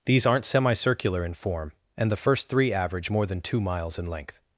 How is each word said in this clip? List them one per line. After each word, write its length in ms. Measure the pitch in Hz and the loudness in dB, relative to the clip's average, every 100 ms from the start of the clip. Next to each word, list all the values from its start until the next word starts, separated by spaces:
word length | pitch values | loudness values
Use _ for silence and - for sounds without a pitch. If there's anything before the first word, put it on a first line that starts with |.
These 200 | - 127 | 4 4
aren't 200 | 123 127 | 6 2
semicircular 760 | - 135 131 113 127 123 104 90 | 2 2 2 2 2 0 0 -2
in 120 | 87 | -4
form, 380 | 87 101 82 78 _ _ | -6 -6 -6 -8 _ _
and 160 | - 110 | -4 -2
the 40 | |
first 340 | 107 143 135 - | 0 2 0 0
three 240 | 127 131 | 0 2
average 380 | 95 90 90 87 | 0 -2 -4 -2
more 160 | 107 | -2
than 160 | 101 92 | 0 -4
two 180 | - 120 | -2 -2
miles 400 | 95 90 82 87 | -2 -4 -4 -6
in 80 | 87 | -6
length. 320 | 80 73 - _ | -8 -12 -20 _